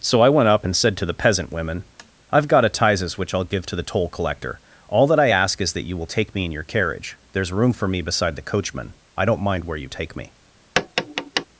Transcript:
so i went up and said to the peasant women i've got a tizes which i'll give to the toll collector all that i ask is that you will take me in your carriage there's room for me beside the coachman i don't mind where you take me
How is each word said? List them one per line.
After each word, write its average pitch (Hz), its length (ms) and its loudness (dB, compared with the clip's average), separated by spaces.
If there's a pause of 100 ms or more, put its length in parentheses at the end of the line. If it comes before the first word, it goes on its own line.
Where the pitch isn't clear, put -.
so 117 180 4
i 123 80 8
went 139 200 6
up 104 160 4
and 92 100 0
said 107 220 2
to - 80 -4
the 85 80 -4
peasant 98 380 0
women 82 320 -4 (480)
i've 147 160 2
got 135 180 4
a 104 40 2
tizes 107 460 0
which 92 160 -6
i'll 92 120 -2
give 92 240 -4
to - 80 -8
the 87 80 -4
toll 87 260 -2
collector 73 500 -6 (280)
all 123 180 4
that 151 140 4
i 139 100 4
ask 95 320 2
is 92 140 -2
that - 120 -6
you 87 120 -6
will 82 80 -6
take - 280 -2
me 95 120 -2
in 82 60 -4
your 78 120 -8
carriage 85 540 -4 (160)
there's 95 180 -2
room 113 220 2
for 98 160 -2
me 92 100 0
beside 85 380 -2
the - 120 -12
coachman 67 440 -4 (240)
i 92 80 0
don't 98 160 0
mind 92 240 -2
where 82 100 -6
you 67 140 -10
take - 260 -8
me - 160 -12 (1300)